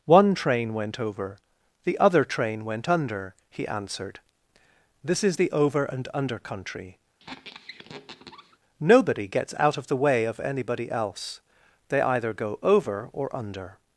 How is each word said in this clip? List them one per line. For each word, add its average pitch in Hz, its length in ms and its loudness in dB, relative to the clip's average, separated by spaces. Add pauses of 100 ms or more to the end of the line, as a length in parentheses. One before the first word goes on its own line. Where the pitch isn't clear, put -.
"One 196 280 8
train 120 400 0
went 107 260 -6
over, 98 400 -6 (440)
the - 160 -2
other 175 260 6
train 110 400 -4
went 110 240 -4
under," 117 460 -2 (160)
he - 160 -6
answered. 101 520 -8 (840)
"This 170 200 -2
is 190 140 2
the 185 160 2
Over 147 340 2
and 127 280 -6
Under 127 260 -4
country. 95 600 -12 (1800)
Nobody 156 480 4
gets 123 320 -4
out 147 180 4
of 139 100 -12
the 143 100 0
way 127 280 2
of 113 140 -4
anybody 123 500 -4
else. - 520 -6 (480)
They 139 120 2
either 120 320 0
go 107 300 -6
over 127 480 2
or 139 240 -6
under." 98 420 -10 (200)